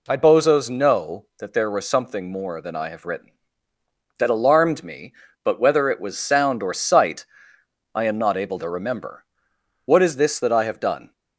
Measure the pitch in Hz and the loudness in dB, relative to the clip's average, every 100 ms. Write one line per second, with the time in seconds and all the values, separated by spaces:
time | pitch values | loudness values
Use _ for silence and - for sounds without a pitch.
0 | - 135 156 160 156 147 120 127 143 110 | -4 4 6 6 6 2 0 0 2 2
1 | 78 92 _ _ 104 120 107 101 - 131 | -2 -12 _ _ -4 -2 -2 -4 -2 -2
2 | 123 104 90 95 95 80 82 80 80 82 | -2 -10 -8 -8 -8 -8 -8 -8 -8 -10
3 | 85 85 _ _ _ _ _ _ _ _ | -8 -10 _ _ _ _ _ _ _ _
4 | _ _ 120 113 123 156 165 151 85 69 | _ _ -2 2 4 4 2 -4 -10 -16
5 | 78 _ - _ - 101 127 147 139 - | -18 _ -20 _ -4 2 2 2 0 -4
6 | 98 92 - 143 139 120 95 - - 170 | -6 -10 -2 0 0 -2 -6 -6 2 4
7 | 95 76 - _ - _ _ _ _ - | 2 -4 -18 _ -20 _ _ _ _ -4
8 | 113 107 110 95 98 92 82 87 107 117 | -2 0 -2 -2 -6 -6 -6 -6 -6 -8
9 | - - _ _ _ _ _ _ - 170 | -10 -16 _ _ _ _ _ _ 2 4
10 | 180 131 147 - 123 113 110 107 104 71 | 4 0 -2 0 0 2 0 -2 -4 -4
11 | - _ _ | -10 _ _